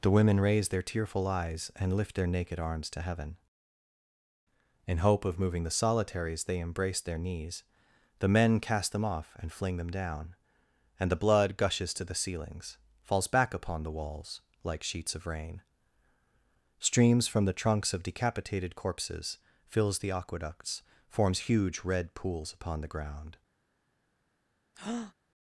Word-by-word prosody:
The 95 - +5
women 105 -1 +8
raise 100 0 +4
their 95 - 0
tearful 95 -1 -2
eyes 85 -4 -3
and 95 -1 -1
lift 105 +1 -1
their 95 -2 +1
naked 90 -1 -2
arms 80 -1 -4
to - - -7
heaven. 85 -2 -7 1.5
In 90 - 0
hope 100 +3 +5
of 95 -1 -2
moving 90 -3 0
the 80 - -4
Solitaries 95 -8 +1
they 90 0 -2
embrace 95 +2 -1
their 85 -2 -5
knees; 85 -1 -6 0.5
the 95 - +1
men 110 +2 +7
cast 105 -3 0
them 105 +1 0
off 80 -7 -4
and 85 -8 -9
fling 95 0 -3
them 85 0 -6
down, 85 -3 -6 0.6
and 95 -1 +1
the 90 - +1
blood 105 -2 +6
gushes - - +1
to - - -5
the - - -8
ceilings, 85 -9 -4 0.2
falls 95 -1 +2
back 130 0 +4
upon 85 -4 -6
the 80 - -6
walls 75 -1 -8 0.2
like - - -4
sheets 80 - -2
of 80 +2 -11
rain, 80 +3 -7 1.2
streams 120 -1 +7
from 105 -3 +3
the 95 - +2
trunks 105 +2 +2
of 95 -3 -3
decapitated 100 -3 -3
corpses, - - -4 0.3
fills 100 -5 +2
the 100 - -3
aqueducts, 85 -3 -5 0.3
forms 95 -3 +2
huge 105 -6 +2
red 90 -2 -2
pools 85 -4 -5
upon 80 -3 -7
the 80 - -8
ground. 75 +2 -10
90 Hz, 155 wpm, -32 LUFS, 85-100 Hz, 1.5 s, women